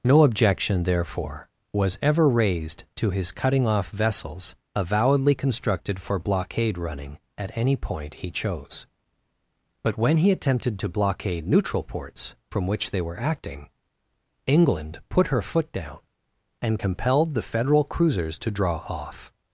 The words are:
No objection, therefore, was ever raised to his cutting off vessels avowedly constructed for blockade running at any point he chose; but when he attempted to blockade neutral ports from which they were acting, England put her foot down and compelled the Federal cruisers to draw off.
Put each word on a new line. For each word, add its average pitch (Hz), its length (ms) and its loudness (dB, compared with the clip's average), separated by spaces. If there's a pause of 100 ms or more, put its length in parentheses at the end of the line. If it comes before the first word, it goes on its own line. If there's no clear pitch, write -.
No 143 200 8
objection, 104 600 2
therefore, 85 640 -2 (240)
was 98 300 0
ever 151 260 4
raised 101 580 0 (100)
to 107 160 0
his 92 200 0
cutting 131 360 0
off 104 240 0
vessels 98 640 -2 (200)
avowedly 123 600 2
constructed 107 680 -2
for 101 160 -4
blockade 98 580 -2
running 73 440 -8 (180)
at 98 180 -8
any 127 200 2
point 76 400 -6
he 87 160 -8
chose; - 560 -6 (960)
but 110 160 -2
when 131 180 4
he 180 140 4
attempted 123 480 0
to 98 100 -4
blockade 92 560 -2
neutral 107 380 2
ports - 520 -8 (140)
from 92 160 -2
which 104 240 -2
they 95 120 -2
were 85 180 -6
acting, 107 500 -6 (800)
England 101 600 4
put 185 200 4
her 117 160 0
foot - 280 -2
down 73 280 -8 (640)
and 113 160 0
compelled 131 560 2
the 117 80 0
Federal 143 420 2
cruisers 95 540 0
to - 120 -4
draw 95 280 0 (100)
off. - 460 -10 (200)